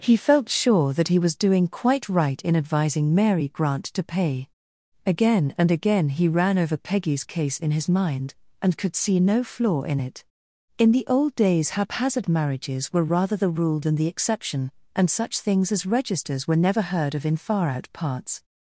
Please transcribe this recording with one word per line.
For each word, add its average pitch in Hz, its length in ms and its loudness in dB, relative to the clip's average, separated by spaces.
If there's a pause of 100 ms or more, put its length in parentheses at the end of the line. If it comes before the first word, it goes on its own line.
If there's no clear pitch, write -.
He 233 160 4
felt 285 320 2
sure 160 440 2
that 160 160 0
he 180 100 4
was 170 160 0
doing 185 320 2
quite 254 420 -2
right 156 320 0
in 165 140 0
advising 151 580 0
Mary 185 360 2
Grant 151 440 -2
to 196 80 -4
pay. 156 480 -4 (560)
Again 196 540 2
and 175 100 4
again 175 400 2
he 165 180 0
ran 180 300 2
over 160 180 0
Peggy's 156 480 -4
case 147 360 -4
in 156 100 -2
his 151 180 -2
mind, 160 460 -2 (300)
and 185 160 0
could - 160 -4
see 190 240 0
no 202 240 2
flaw 202 400 -2
in 139 160 -2
it. 127 240 -8 (560)
In 226 120 6
the 247 140 0
old 277 300 0
days 185 420 2
haphazard 214 540 -2
marriages 139 640 -2
were 170 240 2
rather 190 180 0
the 185 140 0
rule 160 300 0
than 151 160 0
the 156 120 0
exception, 143 640 -4 (240)
and 185 140 2
such - 300 -4
things 190 300 0
as 190 160 -2
registers 185 640 -2
were 160 160 4
never 196 160 2
heard 175 340 -2
of 147 120 -4
in 156 100 2
far 190 320 -2
out 127 240 -6
parts. - 500 -6 (220)